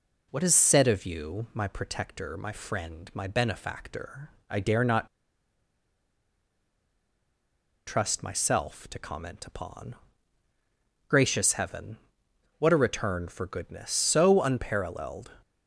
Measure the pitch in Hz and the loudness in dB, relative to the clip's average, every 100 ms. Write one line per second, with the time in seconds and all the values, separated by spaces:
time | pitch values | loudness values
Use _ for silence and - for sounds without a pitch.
0 | _ _ _ 139 180 - - 147 127 98 | _ _ _ -2 4 6 8 6 6 2
1 | 95 82 76 98 117 110 101 - - - | -2 -8 -8 -8 -8 -6 -6 -4 -8 -6
2 | 101 - 80 85 101 104 - 101 82 80 | -8 -8 -10 -8 -10 -10 -6 -6 -6 -12
3 | 90 - 98 113 120 90 - - - - | -12 -8 -2 0 0 -2 -8 -10 -12 -12
4 | - 135 143 _ _ 104 101 110 123 113 | -12 -14 -16 _ _ -4 2 2 4 2
5 | - _ _ _ _ _ _ _ _ _ | -2 _ _ _ _ _ _ _ _ _
6 | _ _ _ _ _ _ _ _ _ _ | _ _ _ _ _ _ _ _ _ _
7 | _ _ _ _ _ _ _ _ - 113 | _ _ _ _ _ _ _ _ -4 -2
8 | 104 - - - - 113 73 - - - | 0 -4 -4 -2 0 0 -2 -14 -16 -14
9 | - 76 82 107 - - - - - 120 | -10 -8 -10 -14 -14 -10 -12 -12 -14 -16
10 | _ _ _ _ _ _ _ _ _ _ | _ _ _ _ _ _ _ _ _ _
11 | _ 143 131 - - - 90 82 101 110 | _ 4 4 2 2 2 -4 -6 -12 -16
12 | _ _ _ _ _ _ 156 165 117 - | _ _ _ _ _ _ 4 6 4 2
13 | 107 90 87 - 92 90 85 90 - - | -2 -2 -6 -8 -8 -8 -8 -14 -4 -2
14 | - 151 185 196 135 127 - 104 87 80 | 2 6 6 6 4 -2 0 -2 -2 -6
15 | 67 80 120 - _ _ | -8 -10 -14 -20 _ _